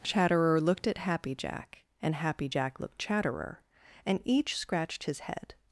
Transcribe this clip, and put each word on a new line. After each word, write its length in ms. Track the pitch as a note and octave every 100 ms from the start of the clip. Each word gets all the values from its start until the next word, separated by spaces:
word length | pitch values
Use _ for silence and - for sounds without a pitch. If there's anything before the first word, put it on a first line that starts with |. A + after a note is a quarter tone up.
Chatterer 560 | - G#3 F3 E3+ E3 D#3+
looked 280 | D#3 F3+ -
at 120 | -
Happy 360 | F3+ E3+ C3
Jack, 480 | C3+ - - - - _ _
and 140 | D#3
Happy 340 | D3+ D#3+ D3+ C#3
Jack 320 | C#3 C3 -
looked 180 | - -
Chatterer, 640 | - G#3+ F3 A#2 D2 - _ _ - - -
and 140 | F#3+
each 320 | - C4 D4 -
scratched 480 | - E3+ D#3+ -
his 160 | - C#3+
head. 340 | - - - - _